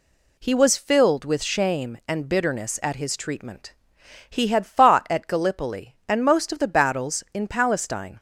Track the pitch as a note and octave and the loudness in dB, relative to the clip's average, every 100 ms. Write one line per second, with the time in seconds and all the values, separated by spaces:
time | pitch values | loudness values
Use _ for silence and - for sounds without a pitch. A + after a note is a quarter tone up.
0 | _ _ _ _ - B3+ C4+ - - C#4+ | _ _ _ _ -2 4 4 4 2 4
1 | A3+ C#3+ C#3+ D3+ - - F#3+ E3 B2 A#2 | 4 2 -2 -4 -2 -2 0 -2 -6 -10
2 | - D#3+ C#3 F#3 E3+ B2 A2 - D3 C3 | -6 -6 -2 0 0 -4 -6 -6 -6 -6
3 | C#3 - - C#3+ B2 F#2+ - _ _ _ | -6 -6 -8 -8 -10 -16 -20 _ _ _
4 | - - - - A3+ A3 G3 - B3+ E3 | -20 -20 -12 -4 0 0 -2 4 6 6
5 | - E3 - E3+ F3 F#3 C3+ G2+ - _ | 2 -6 -2 -2 -2 -4 -8 -8 -12 _
6 | - G#3+ C4 D#4+ - - B3+ D#3+ C#3 C3 | -4 0 2 2 0 -6 0 2 2 0
7 | C3 - - G3+ G#3 A#3 B3 G3+ - G#2+ | -6 -8 -8 -8 -6 -2 0 0 -4 -8
8 | F#2+ - | -8 -14